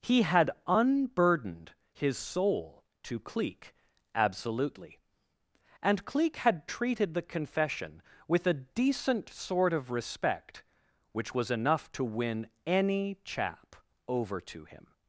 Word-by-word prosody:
He 245 -1 +5
had 175 -5 +5 0.2
unburdened 175 - +3 0.2
his 140 -3 0
soul 180 - -1 0.2
to - - -6
Cleek - - -5 0.4
absolutely. 115 +6 -1 0.8
And 200 0 +2
Cleek 315 +3 +1
had 200 -11 +2
treated 235 -7 0
the 175 - 0
confession 155 - -3 0.3
with 175 +2 +2
a 180 - +5
decent 240 - 0
sort 180 -1 +1
of 135 -6 -2
respect 120 -1 -3 0.5
which - - -5
was 125 -1 -1
enough 140 +7 +1
to 135 - -2
win 115 -1 -3 0.2
any 195 +2 +2
chap - - -5 0.3
over 115 -7 -2
to 80 -2 -14
him. - - -21
165 Hz, 120 wpm, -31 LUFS, 120-200 Hz, 0.8 s, He